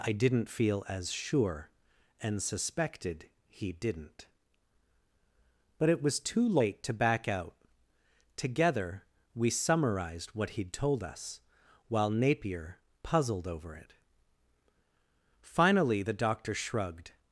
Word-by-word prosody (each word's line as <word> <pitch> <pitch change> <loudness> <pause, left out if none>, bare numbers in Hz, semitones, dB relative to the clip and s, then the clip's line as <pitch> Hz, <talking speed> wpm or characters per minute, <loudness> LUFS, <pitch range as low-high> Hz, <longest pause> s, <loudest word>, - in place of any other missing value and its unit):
I 115 - +1
didn't 120 +1 +2
feel 105 -4 +1
as 95 -2 -5
sure, - - 0 0.5
and 105 -3 -3
suspected 105 - -3 0.2
he 100 -4 -7
didn't. 85 -4 -7 1.5
But 155 - +4
it 165 -2 +4
was 145 -1 +2
too 230 +10 +2
late 135 - +2
to 125 - -2
back 115 0 +2
out. 90 -4 -3 0.8
Together, 120 - 0 0.3
we 120 0 +2
summarized 115 - +1
what 105 -5 -4
he'd 100 -5 -6
told 140 -2 0
us, - - -9 0.5
while 105 -2 +2
Napier 105 - 0 0.2
puzzled 115 - +1
over 80 -2 -9
it. 80 - -19 1.5
Finally 165 - +5
the 110 +3 -2
doctor 110 0 -1
shrugged. 85 -7 -4
110 Hz, 115 wpm, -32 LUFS, 95-130 Hz, 1.5 s, Finally